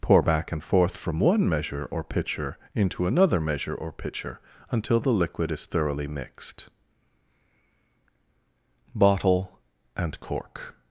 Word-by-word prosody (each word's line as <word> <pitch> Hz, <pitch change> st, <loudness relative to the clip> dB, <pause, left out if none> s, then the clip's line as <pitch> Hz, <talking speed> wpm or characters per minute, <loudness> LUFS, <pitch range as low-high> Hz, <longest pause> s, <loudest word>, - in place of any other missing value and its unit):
Pour -, -, +7 dB
back 80 Hz, 0 st, +1 dB
and 75 Hz, -3 st, -4 dB
forth 90 Hz, -1 st, +3 dB
from 85 Hz, -2 st, -3 dB
one 190 Hz, -, +4 dB
measure 75 Hz, -2 st, -1 dB
or -, -, -3 dB
pitcher -, -, -3 dB, 0.2 s
into 95 Hz, -3 st, 0 dB
another 175 Hz, -, +4 dB
measure 75 Hz, -3 st, -2 dB
or 80 Hz, 0 st, -7 dB
pitcher -, -, -7 dB, 0.3 s
until 115 Hz, 0 st, +2 dB
the 130 Hz, +1 st, +2 dB
liquid 85 Hz, -4 st, 0 dB
is 75 Hz, -, -4 dB
thoroughly 75 Hz, -3 st, -1 dB
mixed. 70 Hz, -3 st, -7 dB, 2.2 s
Bottle 95 Hz, -1 st, +3 dB, 0.4 s
and 85 Hz, -4 st, -4 dB
cork. -, -, -8 dB
85 Hz, 125 wpm, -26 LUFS, 75-100 Hz, 2.2 s, Pour